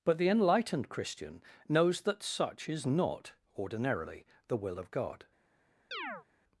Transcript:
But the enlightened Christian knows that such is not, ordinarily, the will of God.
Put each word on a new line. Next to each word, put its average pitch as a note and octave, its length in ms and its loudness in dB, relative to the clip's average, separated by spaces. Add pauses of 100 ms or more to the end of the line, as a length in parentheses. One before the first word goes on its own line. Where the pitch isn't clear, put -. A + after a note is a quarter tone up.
But E3 140 4
the F3 120 4
enlightened G3 600 4
Christian - 540 -8 (260)
knows E3+ 320 4
that - 220 -4
such - 440 -4
is D#3 180 -6
not, C3+ 480 0 (240)
ordinarily, F#2+ 680 -4 (220)
the B2 100 -2
will F#2+ 220 -4
of F2+ 120 -12
God. G#2+ 340 -6 (1400)